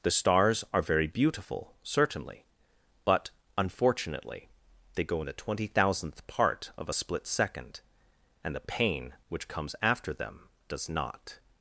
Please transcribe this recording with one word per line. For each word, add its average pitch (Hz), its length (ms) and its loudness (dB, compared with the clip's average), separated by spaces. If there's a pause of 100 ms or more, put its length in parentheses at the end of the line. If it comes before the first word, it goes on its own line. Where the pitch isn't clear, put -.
The 90 80 4
stars 101 520 4 (100)
are 95 80 4
very 80 260 2
beautiful, - 760 -2
certainly; - 640 -2 (600)
but - 240 4 (280)
unfortunately - 920 -2 (460)
they 92 80 0
go 82 180 0
in 76 60 -2
the 69 80 -6
twenty 107 340 -4
thousandth 95 600 2
part - 500 0
of 85 120 -6
a - 60 -2
split - 340 -4
second, - 540 -4 (640)
and 82 100 -4
the 65 60 -6
pain 71 540 -2 (140)
which - 200 -6
comes 76 320 -8
after 113 320 0
them 69 360 -10 (200)
does 71 200 -6
not. 76 500 -6 (220)